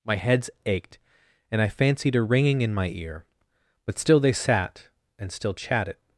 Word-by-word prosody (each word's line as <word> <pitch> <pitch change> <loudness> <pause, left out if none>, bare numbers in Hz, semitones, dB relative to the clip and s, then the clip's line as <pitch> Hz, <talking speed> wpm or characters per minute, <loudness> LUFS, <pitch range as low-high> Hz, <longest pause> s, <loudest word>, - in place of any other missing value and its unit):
My 110 -2 -1
heads 125 +5 +1 0.2
ached, 95 -4 -4 0.5
and 110 -1 0
I 110 - +3
fancied 140 +3 +1
a 120 - +4
ringing 135 +4 +3
in 110 -2 0
my 95 -3 -2
ear: 80 -1 -11 0.6
but - - -7
still 155 -1 +6
they 135 -2 +3
sat 100 - -1 0.3
and 95 -2 -10
still - - -5
chatted. - - -3
115 Hz, 175 wpm, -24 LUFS, 95-135 Hz, 0.6 s, still